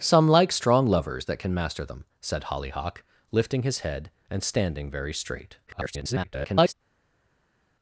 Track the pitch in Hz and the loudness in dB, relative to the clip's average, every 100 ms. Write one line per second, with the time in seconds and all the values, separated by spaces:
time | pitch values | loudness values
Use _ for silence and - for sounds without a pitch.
0 | - 165 156 160 185 - 120 123 131 90 | 6 6 8 6 4 0 4 4 6 2
1 | 73 65 78 - 95 90 85 - 78 64 | 2 -6 -6 -4 -2 -2 -2 -4 -8 -10
2 | - _ - 82 - 69 67 71 80 - | -16 _ -6 -6 -4 -6 -6 -6 -8 -10
3 | _ _ _ 110 113 127 127 120 - 71 | _ _ _ 0 0 -2 -2 -2 -4 -6
4 | 78 _ _ 95 - 117 92 73 71 69 | -10 _ _ -6 -2 0 0 -2 -6 -6
5 | 71 - - - - - _ - - 76 | -6 -8 -8 -10 -12 -20 _ -12 -10 -8
6 | 69 110 90 69 71 190 175 - _ _ | -6 -4 -4 -8 0 2 2 0 _ _
7 | _ _ _ _ _ _ _ _ | _ _ _ _ _ _ _ _